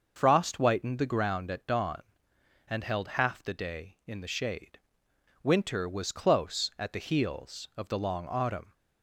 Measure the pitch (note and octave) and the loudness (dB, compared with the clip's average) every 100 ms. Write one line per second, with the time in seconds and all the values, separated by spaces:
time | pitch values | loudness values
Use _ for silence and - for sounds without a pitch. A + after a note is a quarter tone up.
0 | _ - C3+ D3+ F3 - B2+ A2+ B2 B2 | _ 2 6 6 4 2 4 4 -2 -2
1 | C3+ A2+ G#2 F#2+ F#2 F#2 - A#2+ F#2 D2+ | 0 2 2 0 -4 -6 -2 0 0 -6
2 | _ _ _ _ _ _ _ A2 - G#2+ | _ _ _ _ _ _ _ -6 -2 -2
3 | G2 - B2+ - - F#2+ F2+ E2 F#2+ _ | 0 2 2 0 -8 -6 -6 -6 -10 _
4 | - G#2 F2+ - B2 E2+ - - _ _ | -12 -10 -6 -4 -4 -4 -10 -20 _ _
5 | _ _ _ _ C3+ F#3 - G#2+ F2+ G2 | _ _ _ _ 2 2 2 -2 -2 -4
6 | F2+ - F#3 B2+ D#2+ - - - G#2 G2 | -6 0 4 4 2 -4 -6 -4 -6 -6
7 | - D#3 G#2 C#2 - - - - G#2 G2+ | 0 2 2 -2 -10 -14 -12 -10 -4 -2
8 | G2+ F2+ D#2+ B2 B2 G#2 - _ _ _ | 0 -2 -2 -2 -2 -4 -10 _ _ _